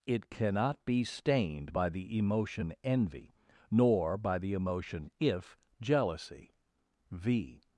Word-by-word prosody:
it 120 -5 -2
cannot 110 +6 0
be 125 -1 +2
stained 85 - -1
by 90 -1 +2
the 95 +5 -6
emotion 105 -5 0
envy, 120 - 0 0.4
nor 110 -6 +5
by 95 -3 -1
the 95 +2 -4
emotion 90 -4 -4
if - - 0 0.2
jealousy - - 0 0.6
(V. 95 - -2
100 Hz, 115 wpm, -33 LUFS, 90-115 Hz, 0.6 s, nor